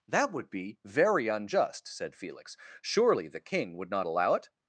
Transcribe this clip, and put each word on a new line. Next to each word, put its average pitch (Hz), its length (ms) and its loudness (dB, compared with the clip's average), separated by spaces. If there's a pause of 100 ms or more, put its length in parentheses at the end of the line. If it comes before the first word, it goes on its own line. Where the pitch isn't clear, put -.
"That 220 240 2
would 143 180 -6
be 98 340 -8
very 143 440 2
unjust," 107 600 -2
said - 280 -8
Felix. 71 400 -12 (260)
"Surely 190 460 2
the 80 120 -12
king 117 380 -4
would 90 120 -8
not 95 180 -2
allow 87 280 2
it?" - 160 -4 (200)